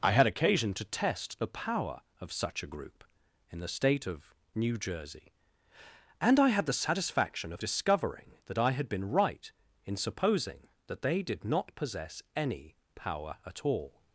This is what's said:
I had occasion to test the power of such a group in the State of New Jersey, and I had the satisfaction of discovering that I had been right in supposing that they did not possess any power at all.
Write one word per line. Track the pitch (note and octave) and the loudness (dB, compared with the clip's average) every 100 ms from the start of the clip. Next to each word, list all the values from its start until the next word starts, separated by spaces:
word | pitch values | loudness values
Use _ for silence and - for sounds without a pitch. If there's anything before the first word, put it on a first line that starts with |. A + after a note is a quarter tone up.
I | F#2+ | 6
had | G#2+ | 6
occasion | A#2+ - E3 G3 A2 | 6 4 2 2 0
to | F#2+ | -4
test | G#2+ - G3 - - - | -8 -2 -2 -2 -10 -6
the | |
power | A#2 - - A#3 F#2+ B1 _ _ | -6 -4 -4 -2 -2 -6 _ _
of | F2+ | -10
such | - F#2+ - | -4 -4 -4
a | D2+ | -8
group | D2+ C2+ _ - _ _ _ _ | -10 -10 _ -20 _ _ _ _
in | E2+ | -8
the | E2+ | -8
State | - C3+ C#3+ G2 | 2 4 4 -2
of | D#2 - _ _ | -8 -12 _ _
New | A2 A#2 A2+ | -2 0 0
Jersey, | G#2 E2+ D2 D2+ - _ _ _ _ - - - _ _ | -4 -6 -8 -14 -18 _ _ _ _ -20 -20 -20 _ _
and | G#3 C4+ | 6 8
I | C4+ | 8
had | G3+ | 6
the | D3+ | 2
satisfaction | B2 - F3+ - - G2 - E2 | 0 0 0 0 0 0 -2 -8
of | E2+ | -4
discovering | A2 - - G3 F#2+ B1+ - - - | -4 0 4 4 2 -4 -16 -20 -4
that | A#2 | 2
I | B2 | 2
had | C3 B2+ | 2 -2
been | F#2+ G2 | -4 0
right | D3+ F#3 - - _ _ _ - | 2 2 -2 -16 _ _ _ -6
in | G2+ | -4
supposing | - - G3 G3 - D2+ - _ _ | -4 0 2 2 0 -10 -20 _ _
that | G2+ | -4
they | B2+ F3+ | -2 -2
did | F3 G2 G#2+ | -2 -4 0
not | D#3 - - | -2 -2 -8
possess | C3+ F#2+ D#2+ - _ - | -6 -6 -8 -12 _ -4
any | D3 D#2 D#2 _ _ | -2 -4 -10 _ _
power | - G2 D#2 D2+ - - | -10 -6 -6 -8 -10 -12
at | - | -6
all. | - G#2+ C#2+ _ _ | -2 -2 -6 _ _